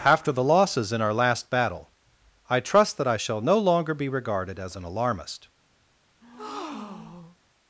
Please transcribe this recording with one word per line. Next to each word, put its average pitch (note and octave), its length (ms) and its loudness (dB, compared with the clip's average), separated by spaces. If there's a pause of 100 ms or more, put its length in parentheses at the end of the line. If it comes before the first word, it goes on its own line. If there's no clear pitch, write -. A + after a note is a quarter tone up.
After D3 280 4
the B2+ 120 0
losses C#3+ 480 4
in A2+ 80 -2
our G#2+ 140 0
last A#2+ 380 0
battle, G#2 400 -2 (580)
I B2+ 100 2
trust G3+ 380 4
that C#3 100 -2
I A#2 100 2
shall G#2+ 220 -4
no E3 200 2
longer E3+ 340 2
be C#3+ 160 -4
regarded G2+ 480 -4
as F#2+ 180 -10
an F#2+ 80 -12
alarmist. F#2+ 680 -6 (2250)